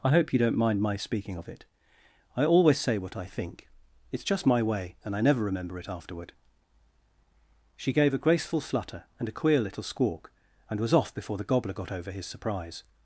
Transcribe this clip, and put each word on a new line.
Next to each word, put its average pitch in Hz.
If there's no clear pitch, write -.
I 135
hope 151
you 123
don't 117
mind 110
my 104
speaking 98
of 85
it. 87
I 127
always 165
say 113
what 92
I 95
think. -
It's 127
just -
my 123
way, 101
and 101
I 104
never 131
remember 92
it 85
afterward." 85
She -
gave 147
a 135
graceful 165
flutter -
and 117
a -
queer 156
little 104
squawk, -
and 107
was 117
off 151
before 104
the 101
Gobbler 117
got 87
over 92
his 92
surprise. 92